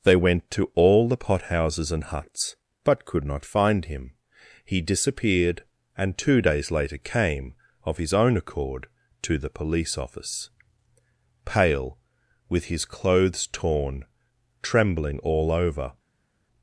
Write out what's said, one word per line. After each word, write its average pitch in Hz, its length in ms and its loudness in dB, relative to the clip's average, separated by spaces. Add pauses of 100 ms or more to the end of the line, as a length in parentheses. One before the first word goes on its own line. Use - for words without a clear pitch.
They 95 120 8
went 87 360 4
to - 240 -2
all 98 320 6
the 123 100 0
pothouses 82 720 -2
and 80 140 -4
huts, - 500 -8 (280)
but - 220 2
could 78 180 -2
not 71 220 -6
find 104 400 2
him. 67 280 -10 (520)
He 92 160 -2
disappeared, 90 840 0 (340)
and 95 200 -4
two 135 240 2
days 76 300 0
later 73 260 -4
came 71 560 -4 (300)
of 85 140 -6
his 82 160 -2
own 113 240 4
accord 67 500 -8 (360)
to 80 140 -2
the 69 120 -6
police 80 480 -4
office, - 520 -10 (960)
pale, 71 520 0 (520)
with 87 160 0
his 82 200 -6
clothes 92 640 2
torn, 71 580 -4 (560)
trembling 82 580 0
all 80 320 0
over. 78 420 -2 (680)